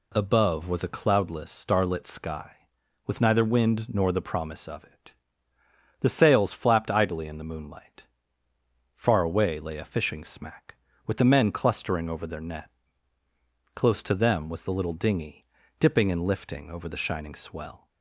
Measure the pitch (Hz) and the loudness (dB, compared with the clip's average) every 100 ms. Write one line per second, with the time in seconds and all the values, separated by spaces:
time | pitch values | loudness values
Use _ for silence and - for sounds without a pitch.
0 | _ 113 98 113 104 80 90 87 90 - | _ -2 2 4 4 0 -4 -4 -4 -2
1 | 110 101 85 82 76 - - 95 92 90 | 2 2 0 -8 -10 -14 0 2 2 -2
2 | - - - 78 - _ _ _ _ _ | -6 -10 -8 -8 -12 _ _ _ _ _
3 | - - 113 110 113 120 113 110 110 101 | -8 0 4 4 4 4 2 0 -2 0
4 | 95 92 - 90 80 82 - 80 - _ | 2 0 -2 -6 -4 -8 -10 -12 -16 _
5 | - _ _ _ _ _ _ _ _ _ | -20 _ _ _ _ _ _ _ _ _
6 | 135 - 156 127 101 - 123 113 - 104 | 0 6 6 6 4 0 4 4 4 2
7 | 101 82 78 78 78 80 76 - _ - | 2 -2 -6 -8 -8 -8 -10 -16 _ -20
8 | _ _ _ _ _ _ _ _ _ _ | _ _ _ _ _ _ _ _ _ _
9 | - 107 85 95 101 78 78 78 76 117 | 2 2 2 2 0 -2 -8 -10 -6 -4
10 | - 78 78 - - - - _ _ _ | -4 -8 -12 -12 -14 -14 -20 _ _ _
11 | - 110 127 139 110 - 127 - - 90 | -6 2 4 6 4 2 0 0 -4 -4
12 | 82 82 80 78 82 78 - _ _ _ | -2 -6 -8 -8 -8 -10 -12 _ _ _
13 | _ _ _ _ _ _ _ - 123 101 | _ _ _ _ _ _ _ 2 2 2
14 | - 95 117 87 78 82 - 92 90 82 | -2 0 2 0 -4 -6 -4 -2 -2 -2
15 | 110 92 76 - _ _ _ _ 156 - | 0 0 -6 -16 _ _ _ _ 2 4
16 | 101 85 87 95 - 73 76 85 85 - | 2 0 0 -2 -4 -12 -10 -10 -8 -8
17 | - 78 76 73 - 80 73 - _ _ | -6 -6 -8 -12 -12 -12 -12 -14 _ _